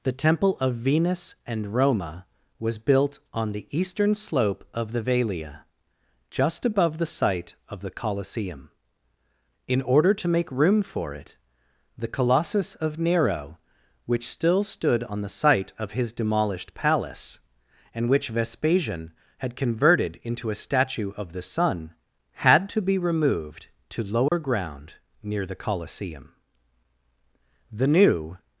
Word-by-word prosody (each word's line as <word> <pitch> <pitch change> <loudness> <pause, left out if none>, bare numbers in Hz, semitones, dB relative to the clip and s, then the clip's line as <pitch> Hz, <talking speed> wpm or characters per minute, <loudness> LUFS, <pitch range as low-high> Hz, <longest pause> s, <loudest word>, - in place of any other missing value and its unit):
The 130 - +1
temple 160 +8 +2
of 130 -2 +1
Venus 165 +9 0
and 110 -2 -5
Roma 95 - +1 0.3
was 115 -1 -3
built 140 +4 +3
on 110 -1 -2
the 105 0 -8
eastern 185 +6 +1
slope 135 - 0
of 115 -1 -4
the 120 - -1
Velia, 100 - -2 0.7
just 160 - 0
above 180 -9 +2
the 170 - 0
site 90 - -1 0.2
of 100 -3 -10
the 95 -2 -7
Colosseum. 100 - -5 1.0
In 130 0 +2
order 150 - +5
to 195 -4 -4
make 170 -1 +1
room 165 +11 +4
for 85 - -6
it, 70 -2 -15 0.6
the 115 - -3
Colossus 150 - +2
of 155 -1 -3
Nero, 135 - 0 0.5
which 120 0 0
still 175 +9 +2
stood 120 - 0
on 105 -4 -6
the 100 - -5
site 145 -5 +3
of 110 -2 -6
his 120 -3 -2
demolished 110 -5 -1
palace, - - -1 0.5
and 115 +1 -2
which 135 -3 +2
Vespasian 115 - 0 0.3
had 125 -2 -6
converted 125 - +3
into 120 -1 -4
a 105 - -2
statue 130 -4 0
of 100 -5 -8
the 90 +1 -7
Sun, 90 - -1 0.4
had 195 +5 +6
to 215 - -1
be 195 0 +1
removed 150 - -1 0.2
to 115 - -4
lower 125 - +1
ground 90 - -4 0.3
near 105 -2 -3
the 95 +1 -8
Colosseum. 85 - -6 1.4
The 120 +5 0
new 90 - +4
120 Hz, 140 wpm, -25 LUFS, 100-155 Hz, 1.4 s, had